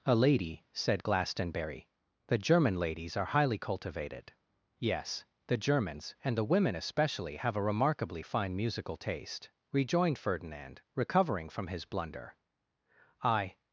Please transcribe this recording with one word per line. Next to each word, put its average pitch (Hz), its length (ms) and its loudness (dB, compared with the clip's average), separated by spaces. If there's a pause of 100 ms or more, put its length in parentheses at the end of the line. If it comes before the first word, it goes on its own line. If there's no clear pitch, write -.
'A 127 120 6
lady!' 113 480 4 (100)
said 101 300 0
Glastonbury. 85 840 0 (380)
'The 120 140 2
German 135 380 4
ladies 82 380 -2
are 98 220 0
highly 135 220 2
cultivated.' 101 720 -6 (480)
'Yes! 92 460 -4 (200)
the 123 120 0
Germans, 107 680 0
and 123 120 0
the 110 140 0
women 160 260 2
especially, 85 640 -2
have 107 220 -2
a 101 60 0
remarkably 104 600 0
fine 98 320 -2
musical 101 400 -2
taste,' - 560 -8 (220)
rejoined 147 440 2
Ferdinand, 78 680 -6 (120)
recovering 123 540 0
from 98 180 -6
his 85 180 -6
blunder. 78 520 -8 (880)
'I 107 340 2 (160)